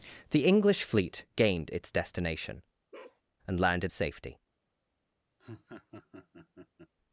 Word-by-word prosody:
The 150 - +3
English 200 -4 +5
fleet 105 - -1
gained 95 -9 +2
its - - -6
destination, 85 -3 -4 0.8
and 90 -2 -3
landed 90 -1 +1
safety. - - -4
95 Hz, 75 wpm, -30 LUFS, 90-145 Hz, 0.8 s, English